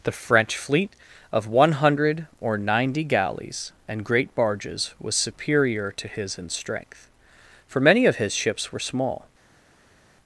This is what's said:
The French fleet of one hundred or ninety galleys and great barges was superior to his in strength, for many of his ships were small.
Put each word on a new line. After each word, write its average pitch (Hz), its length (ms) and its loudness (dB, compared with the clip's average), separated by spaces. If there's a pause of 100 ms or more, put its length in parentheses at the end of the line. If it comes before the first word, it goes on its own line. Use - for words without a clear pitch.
The - 80 -2
French - 460 2
fleet 170 360 0 (400)
of 110 160 -2
one 139 260 6
hundred 151 520 2 (140)
or 107 180 -2
ninety 123 460 0
galleys 101 680 -2 (180)
and 107 140 -6
great 120 320 0
barges - 640 -2
was 107 160 -6
superior 117 800 0
to - 100 -12
his 98 300 -8
in 87 120 -12
strength, - 560 -10 (640)
for - 120 -4
many 185 260 8
of 170 120 4
his 104 180 0
ships - 400 -4
were 110 60 -6
small. 127 500 -4 (960)